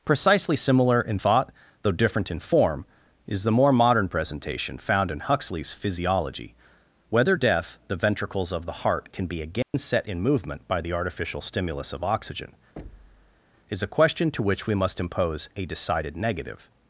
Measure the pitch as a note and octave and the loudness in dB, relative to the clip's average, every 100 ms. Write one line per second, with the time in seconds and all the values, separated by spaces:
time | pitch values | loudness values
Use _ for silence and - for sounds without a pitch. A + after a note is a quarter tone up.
0 | - D3 G3 G3 - C#3+ - C3 B2 A#2+ | 2 2 4 4 4 2 4 4 6 2
1 | - G2+ G2+ A#2 - _ - _ G#2 F2+ | 2 0 4 4 2 _ -20 _ 0 2
2 | A2+ A2 F#2+ D#2+ - E3 F#2+ C#2 - _ | 2 2 -4 -6 2 4 4 0 -10 _
3 | _ _ - G2 G#2+ A2+ C#3 B2 A#2+ A#2 | _ _ -6 -2 2 4 6 6 6 4
4 | F#2+ E2 D#2+ D#2 D2+ B1+ - C#2 - G2 | 2 -2 -2 -4 -6 -6 -8 -8 0 0
5 | F#2 D2+ - C#3+ - F2 C#2+ - G2+ F2 | 0 -4 -2 -2 0 -4 -6 -6 -4 -2
6 | F2 F#2+ C#2+ C2 A#1 _ _ _ _ _ | 0 0 -2 -8 -14 _ _ _ _ _
7 | _ A2+ C3 F#3 A#2+ F2 F2 - _ F#2 | _ 2 4 2 2 2 -2 -16 _ 0
8 | G#2+ G#2 G2 G2 F2 F2 E2+ - A2 E2 | 0 0 -4 -4 -4 -4 -6 -4 -2 -2
9 | - - F2+ E2+ D#2 G#2 - C#3 - B2 | -6 -8 -6 -6 -6 -6 -4 -2 0 -2
10 | - F2 A2 C#3 D2+ C#2+ - F2+ E2 E2+ | -2 -2 0 0 -2 -12 -4 -4 -2 -2
11 | F2+ - E2+ D2 - G#2 F2+ C#2+ - C2+ | -4 -4 -6 -6 -6 -4 -2 -4 -6 -4
12 | F#2 G#2+ - - - _ _ - - - | -2 -2 -4 -8 -12 _ _ -16 -16 -20
13 | - _ _ _ _ _ _ G2 G2+ - | -20 _ _ _ _ _ _ -6 -4 2
14 | D#3 - E3 - G2+ F#2+ - G2+ F#2 - | 2 4 -2 0 -2 0 0 0 0 0
15 | F2 - F2 D#2 - - F2 E2 - E2 | -4 0 -2 -2 -8 -8 -6 -4 -2 -2
16 | D2+ D#2 A2 F#2+ B1+ - - _ | -4 -4 -4 -4 -8 -14 -20 _